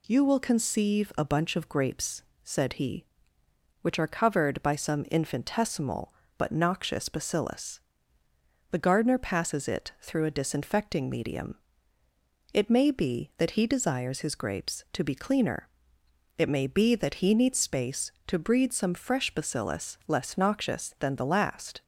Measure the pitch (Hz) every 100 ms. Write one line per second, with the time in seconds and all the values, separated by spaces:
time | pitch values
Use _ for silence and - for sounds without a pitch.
0 | - 247 277 277 - 233 - - 208 208
1 | 208 - 151 147 165 170 - 147 131 -
2 | - - _ _ - - 131 - 135 -
3 | _ _ _ _ _ _ _ _ 175 -
4 | 156 - 226 208 147 135 151 147 - 147
5 | - 165 160 127 - - 226 - 135 -
6 | - _ _ _ - 156 175 190 - -
7 | - 156 - 165 127 - - - _ _
8 | _ _ _ _ _ _ _ 185 185 196
9 | 226 254 - 175 170 147 - 101 - _
10 | - 160 156 143 135 143 - 208 - 165
11 | 131 127 113 - - - _ _ _ _
12 | _ _ _ _ _ - 208 240 285 269
13 | 147 120 147 - 165 - 226 262 175 127
14 | 123 135 156 - 113 98 - - - -
15 | 143 135 - 269 185 90 - _ _ _
16 | _ _ _ - 160 139 135 185 226 226
17 | 143 - 185 220 254 - - 139 123 -
18 | - _ - 180 - 247 262 - 185 175
19 | - 262 - - - 123 98 73 - -
20 | - 143 - - 196 208 - 117 - _
21 | 139 135 131 190 185 - - -